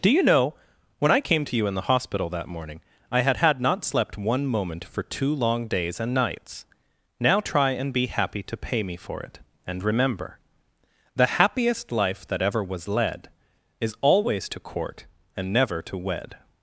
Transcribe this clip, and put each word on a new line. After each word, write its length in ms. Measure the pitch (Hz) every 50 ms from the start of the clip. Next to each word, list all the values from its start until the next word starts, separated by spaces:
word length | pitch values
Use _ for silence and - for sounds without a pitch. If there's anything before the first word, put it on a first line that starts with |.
Do 80 | - 196
you 140 | 254 359 330
know, 320 | 220 165 139 123 147 - - _ _ _ _ _ _ _
when 140 | _ 147 151
I 100 | 185 277
came 240 | - - 165 156 147
to 100 | - -
you 120 | 117 107
in 80 | 101 95
the 140 | 95 - -
hospital 380 | 127 127 - - - 95 90 85
that 160 | 87 85 76
morning, 340 | 71 87 82 80 78 76 80 _ _ _ _ _ _
I 120 | 120 123 123
had 140 | 139 127
had 220 | - 165 160 143 131
not 240 | 123 131 180 202 -
slept 340 | - - 131 107 - -
one 300 | 107 101 107 120 135 143
moment 380 | 139 120 107 95 87 80 82 -
for 180 | - - - 90
two 320 | _ - - 139 139 151
long 320 | 143 123 117 117 120 120
days 320 | 107 104 92 85 85 - -
and 140 | 117 120 127
nights! 520 | 131 123 92 - - _ - - - - _ _ _ _ _ _ _ _ _ _ _
Now 220 | 120 131 180 214
try 300 | 202 - - 147 139 135
and 220 | 131 - 135 139 123
be 140 | 127 127
happy 340 | 120 - - 98 - - 104 98
to 120 | - -
pay 260 | - - - - 113
me 140 | 104 92 87
for 260 | 82 - - 80 82
it, 200 | 80 - - - - _ _ _ _
and 160 | - 90 92 95
remember: 560 | 107 110 120 131 135 113 85 - - - _ _ _ _ _ _ _ _ _ _ _ _ _ _ _ _
"'The 180 | 123 127 - -
happiest 560 | - 180 208 - 254 240 233 240 - - -
life 340 | 120 113 101 92 - - - -
that 120 | 95 87
ever 220 | 95 101 104 113 101
was 240 | 90 92 87 -
led 400 | 101 101 113 117 87 78 - - - _ _ _ _ _ _ _ _ _ _
Is 160 | 117 110 - _
always 460 | - 139 170 202 208 143 107 95 - -
to 120 | - 92
court 440 | _ - - 87 82 78 - - - - _ _ _ _ _
and 180 | - 92 95 98
never 300 | 120 131 - - 98 -
to 140 | - -
wed.'" 400 | 92 90 95 87 - - - - - _ _ _ _